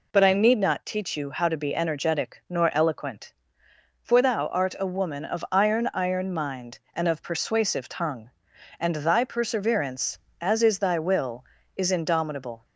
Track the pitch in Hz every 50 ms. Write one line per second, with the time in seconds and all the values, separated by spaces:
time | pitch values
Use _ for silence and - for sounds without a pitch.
0 | _ _ - 208 196 190 190 196 214 233 254 214 196 170 147 - _ - - 214
1 | 190 - - 151 143 139 135 - 175 165 165 151 147 143 135 - 170 170 151 143
2 | - 165 160 151 127 - - - _ _ 175 170 170 165 - 147 160 165 151 -
3 | - 139 110 - - - _ _ _ _ _ _ _ _ - _ _ _ _ _
4 | _ - 240 247 247 262 233 165 143 - - 185 185 185 - - 196 185 180 190
5 | 190 170 143 143 147 - - 170 - - - 190 208 214 214 226 233 - - 185
6 | 185 185 185 185 185 190 180 165 151 143 135 127 120 120 - - _ _ _ 175
7 | 170 170 160 151 - - 170 - - - 220 226 214 208 - 135 127 - - -
8 | 175 156 135 117 110 123 _ _ _ _ _ - - - - _ 165 175 165 151
9 | 143 160 175 220 254 - - 240 233 - - 208 190 220 233 190 143 131 127 127
10 | - - - - _ _ _ _ 170 180 220 220 226 226 202 - 202 185 175 165
11 | 156 180 190 165 135 127 117 123 _ _ _ _ _ _ _ - 185 175 185 170
12 | 160 160 170 160 160 156 147 135 120 127 117 117 _ _ _